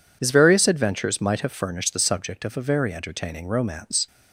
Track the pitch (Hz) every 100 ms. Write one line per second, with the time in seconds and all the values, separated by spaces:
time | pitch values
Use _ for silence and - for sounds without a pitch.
0 | _ _ 123 143 160 196 - 160 110 92
1 | 101 - 101 104 - - 95 90 - -
2 | - 90 - 90 110 135 127 143 123 82
3 | - - 85 78 87 117 117 80 - -
4 | - _ _